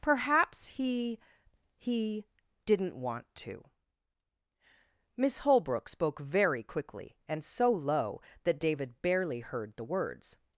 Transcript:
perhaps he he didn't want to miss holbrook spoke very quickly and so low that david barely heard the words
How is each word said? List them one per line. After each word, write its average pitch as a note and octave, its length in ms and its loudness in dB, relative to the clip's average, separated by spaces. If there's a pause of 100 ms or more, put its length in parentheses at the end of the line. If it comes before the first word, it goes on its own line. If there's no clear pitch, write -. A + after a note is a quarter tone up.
perhaps D4 640 2
he A#3+ 520 -2 (580)
he G#3+ 480 -2 (400)
didn't F#3 340 2
want B2 360 -4
to - 280 -10 (1500)
miss C4 240 0
holbrook E3+ 500 2
spoke D3+ 300 -2
very D3 440 2
quickly - 540 -8 (100)
and D#3 160 -4
so - 260 2
low C#3+ 520 0 (240)
that C#3 140 2
david C#3 420 -2
barely F3+ 400 0
heard A2 360 -6
the A2+ 60 -8
words A#2 560 -6 (180)